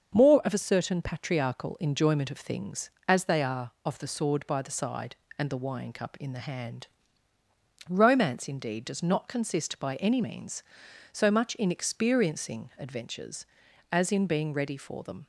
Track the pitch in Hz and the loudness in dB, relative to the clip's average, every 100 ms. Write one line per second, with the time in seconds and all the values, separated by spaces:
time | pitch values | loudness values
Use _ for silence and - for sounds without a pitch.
0 | _ 202 277 294 202 202 - 190 - 175 | _ 8 10 10 6 -2 2 2 2 -2
1 | - 156 - 165 131 - - - 156 139 | -2 -8 0 2 2 -2 -8 -2 -2 4
2 | 156 151 139 147 - 120 - - - _ | 4 4 0 -6 -6 -6 -6 -10 -12 _
3 | - 185 - 160 131 127 120 _ 156 - | 2 2 4 0 0 -2 -8 _ -8 -6
4 | 147 - 147 143 - 139 135 - 131 123 | -10 -2 0 0 0 -4 -4 -6 -4 -6
5 | 117 - _ - 143 131 131 123 120 - | -8 -14 _ -6 -4 -2 -6 -6 -10 -10
6 | 123 - 139 127 131 127 117 123 - _ | -12 -8 -10 -8 -8 -8 -10 -12 -18 _
7 | _ _ _ _ _ _ _ _ - 180 | _ _ _ _ _ _ _ _ -4 6
8 | 226 262 170 123 - 135 120 110 127 135 | 6 6 2 0 -8 -6 -6 -6 -8 -4
9 | 170 185 - 240 226 170 - - 135 135 | 0 0 -2 -6 -2 -2 -4 -6 -6 -2
10 | 196 254 165 - - - _ - - - | 0 0 -2 -6 -12 -14 _ -20 -20 -20
11 | - - 214 214 233 - 190 170 - - | -18 0 2 2 0 0 0 0 -4 0
12 | 226 254 175 151 - 113 113 - 127 127 | 2 4 2 0 -8 -10 -12 -14 -10 -10
13 | 120 - 65 - - _ _ _ _ 175 | -10 -12 -12 -14 -16 _ _ _ _ 0
14 | 185 202 190 151 156 143 143 139 - - | 2 2 2 0 0 -2 -4 -6 -10 -10
15 | - 185 | -10 -12